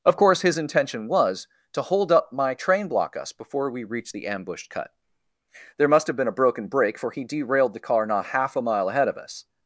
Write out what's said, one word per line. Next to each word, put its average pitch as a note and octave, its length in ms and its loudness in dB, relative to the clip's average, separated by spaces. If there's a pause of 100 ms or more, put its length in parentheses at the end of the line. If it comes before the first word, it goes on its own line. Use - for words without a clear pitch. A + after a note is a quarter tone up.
Of E3+ 140 6
course F#3+ 240 6
his F3 160 2
intention C#3 500 -2
was A2+ 400 0 (260)
to C#3 100 -4
hold F#3+ 280 0
up - 220 4
my C3+ 200 -2
train F#3+ 340 0
block G#2 280 -2
us - 160 -8
before C#3 380 -6
we A#2+ 140 -8
reached A2 320 -8
the F#2+ 140 -8
ambushed F#2 420 -8
cut. - 220 -8 (840)
There D3 120 4
must D3+ 180 4
have D3 80 -4
been A#2+ 120 -2
a G#2+ 60 -2
broken A#2+ 340 2
brake, A2 300 0
for A#2+ 140 -6
he C3 160 -8
derailed C3+ 480 0
the G#2+ 60 -12
car A2 260 0
not G2+ 220 -2
half C3+ 280 -2
a C3+ 60 0
mile G#2 280 0
ahead B2 200 2
of - 80 -6
us. - 280 -16 (200)